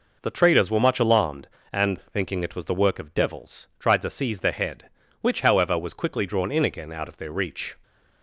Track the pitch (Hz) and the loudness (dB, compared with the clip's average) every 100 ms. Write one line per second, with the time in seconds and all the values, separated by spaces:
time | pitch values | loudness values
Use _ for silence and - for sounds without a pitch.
0 | _ _ 117 - 175 139 92 107 127 - | _ _ -8 2 4 6 4 4 2 2
1 | 113 113 82 69 - _ _ 104 101 90 | 4 4 4 -4 -16 _ _ -2 0 -2
2 | - 104 95 92 87 90 82 92 98 - | -4 -4 -2 -4 -4 -6 -6 0 0 0
3 | 78 - 87 76 62 - - _ 117 101 | -6 -2 -2 -4 -14 -20 -20 _ 0 0
4 | 95 - 131 104 90 87 90 69 - _ | 0 -4 -4 -2 -4 -2 -6 -6 -20 _
5 | _ _ - - 127 101 87 87 85 - | _ _ -4 0 2 4 2 0 -4 -6
6 | 160 123 98 101 92 151 113 - 78 80 | -4 -4 -2 -2 0 0 -2 -4 -10 -8
7 | 76 - 76 82 90 - - - _ _ | -10 -10 -8 -4 -6 -6 -14 -14 _ _
8 | _ _ | _ _